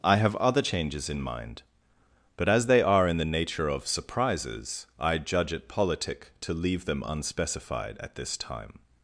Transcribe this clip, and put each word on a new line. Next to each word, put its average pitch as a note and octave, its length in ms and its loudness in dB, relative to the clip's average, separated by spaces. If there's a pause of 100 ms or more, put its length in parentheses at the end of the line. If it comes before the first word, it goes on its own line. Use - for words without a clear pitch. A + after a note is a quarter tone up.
I G2 120 6
have G#2+ 220 4
other B2+ 260 2
changes D2+ 480 -2
in D2 120 -4
mind, A#1 400 -8 (760)
but F2 100 0
as A#2 200 4
they B2 140 8
are F#2+ 240 6
in E2+ 120 2
the D#2+ 140 0
nature D#2+ 360 0
of C#2 180 -2
surprises F#2+ 1000 -4 (120)
I E2 200 0
judge D#2+ 340 0
it D#2 160 -8
politic - 720 -2
to - 140 -6
leave F2 320 0
them C#2+ 200 -2
unspecified C2+ 920 -6
at - 160 -14
this - 220 -8
time. G#1+ 420 -10 (240)